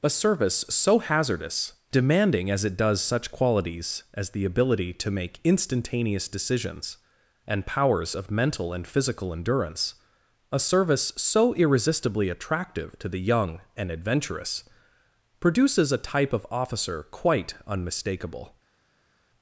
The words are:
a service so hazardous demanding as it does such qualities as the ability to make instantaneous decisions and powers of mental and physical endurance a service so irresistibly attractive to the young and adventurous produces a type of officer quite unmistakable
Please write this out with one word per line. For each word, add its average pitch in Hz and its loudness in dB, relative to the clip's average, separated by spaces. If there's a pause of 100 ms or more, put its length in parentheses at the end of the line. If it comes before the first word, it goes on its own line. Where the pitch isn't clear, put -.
a 147 2
service 147 2
so - 4
hazardous 127 -2 (180)
demanding 139 4
as 101 2
it 95 0
does 107 2
such - -2
qualities 87 0 (140)
as 98 -6
the 98 -2
ability 98 2
to - -4
make 92 -6
instantaneous 120 0
decisions - -4 (480)
and 101 -4
powers 113 0
of 90 -8
mental 104 -2
and 87 -8
physical 110 -2
endurance 87 -4 (560)
a 139 0
service 175 2
so 220 4
irresistibly 127 2
attractive 85 -6
to 98 -6
the 92 -4
young 92 0 (160)
and 95 -4
adventurous - -4 (720)
produces 175 4
a 131 0
type 143 0
of 110 -4
officer 107 -4
quite 139 0 (120)
unmistakable 87 -6 (880)